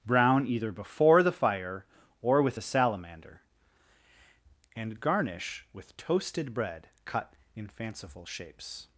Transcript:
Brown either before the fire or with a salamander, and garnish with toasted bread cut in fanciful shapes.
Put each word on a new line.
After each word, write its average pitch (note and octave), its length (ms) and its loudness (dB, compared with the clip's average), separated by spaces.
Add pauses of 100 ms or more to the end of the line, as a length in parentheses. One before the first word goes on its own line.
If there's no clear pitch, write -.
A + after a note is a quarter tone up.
Brown B2 420 4
either A2+ 240 -2
before D#3 520 6
the F3 80 2
fire F#2+ 540 -2 (360)
or C3 200 4
with B2+ 180 0
a G#2+ 40 -8
salamander, F#2+ 800 -4 (1300)
and A2+ 260 -10
garnish D3 720 -4
with - 240 -18
toasted E3 560 -4
bread F#2+ 340 -6 (180)
cut - 280 -6 (220)
in G#2+ 120 -10
fanciful G2+ 580 -12
shapes. - 600 -14 (100)